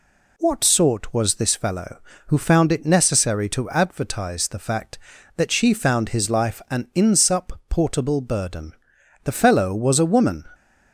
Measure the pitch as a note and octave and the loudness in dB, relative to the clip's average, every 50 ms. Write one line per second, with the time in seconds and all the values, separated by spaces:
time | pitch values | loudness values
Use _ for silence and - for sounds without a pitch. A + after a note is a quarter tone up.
0 | _ _ _ _ _ _ _ _ E4 E4+ D4 - - - - - F3 C#3+ A#2 G#2 | _ _ _ _ _ _ _ _ 0 0 0 2 0 0 2 4 4 2 2 0
1 | - - - A#2 A2+ G2+ - - A#2 - - - - G#2 F#2 F2+ F2 - - - | -6 -6 -2 -2 0 0 -2 -2 -2 -2 -2 -2 -4 -6 -6 -6 -10 -12 -16 -18
2 | - - - - _ - D3+ C#3+ - - E3 E3 E3 D#3 E3 - - D3+ F3 F3 | -20 -20 -20 -20 _ -2 -2 -2 2 4 4 4 6 4 0 -2 2 2 2 2
3 | D#3+ - C#3+ - - B2 G#2+ G#2 G#2 G2 - C3 A#2 - - D#3 F#3 F3+ - - | 2 2 0 0 0 0 -2 -2 -4 -4 -4 -6 -6 -4 -2 -2 -2 -2 -2 -8
4 | A2 - - A2 G2 F2 F2 F2 - - - G2+ - - A2+ A2 - _ - - | -8 -6 -6 -6 -6 -6 -4 -6 -6 -6 -6 -10 -6 -6 -6 -6 -6 _ -20 -20
5 | - - - - - _ _ - E3 - - - - A#3+ G#3+ - - C#3 B2 A#2+ | -20 -20 -20 -20 -20 _ _ -4 -2 -2 0 2 2 2 2 2 0 0 2 2
6 | A2+ G#2+ - A#2 G2+ A2 A2+ A2 A#2 A2+ - - - _ C3+ B2 A#2+ _ _ F3 | -2 -2 -2 -4 -2 0 0 0 0 0 -4 -8 -10 _ -6 -6 -6 _ _ 2
7 | G3+ A3 G3+ D#3+ - - F#3 F3+ - - - - _ _ - F3 D#3+ C#3 - D3+ | 2 4 4 2 2 2 0 -2 -4 -8 -14 -14 _ _ 0 0 0 0 -2 -4
8 | C3 C#3 D3 C#3+ B2+ A#2+ B2 G2+ F#2+ F2 E2+ E2 D#2 D#2 - _ _ _ _ _ | -2 -2 -2 -4 -2 -4 -4 -4 -4 -6 -8 -12 -14 -14 -18 _ _ _ _ _
9 | _ _ _ _ _ - - - - B3 A3+ C3 F#2+ F#2 F#2+ G#2+ A#2 C3+ C3+ C#3+ | _ _ _ _ _ -6 -2 4 4 4 6 4 2 0 -2 0 0 2 2 2
10 | E3 E3 G3 B3+ A3+ A2+ F2 D2+ D#2 - - _ _ _ _ _ _ _ | 2 2 2 2 2 2 -2 -4 -12 -18 -20 _ _ _ _ _ _ _